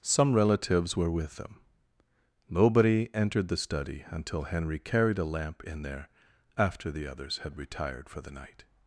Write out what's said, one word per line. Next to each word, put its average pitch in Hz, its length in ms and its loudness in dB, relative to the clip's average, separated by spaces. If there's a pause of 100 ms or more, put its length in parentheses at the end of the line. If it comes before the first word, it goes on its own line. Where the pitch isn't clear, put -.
Some 143 320 4
relatives 101 640 4
were 85 160 0
with 82 240 -4
them. - 260 -14 (880)
Nobody 110 640 6
entered 104 360 0
the 87 80 0
study 73 500 -6
until 82 360 -6
Henry 80 360 -4
carried 113 400 0
a 85 60 -2
lamp 78 400 -6
in 78 180 -10
there 69 260 -10 (480)
after 90 360 -2
the 73 160 -6
others 67 300 -10
had 71 200 -10
retired 69 500 -8
for - 140 -14
the 71 100 -16
night. 67 320 -18 (220)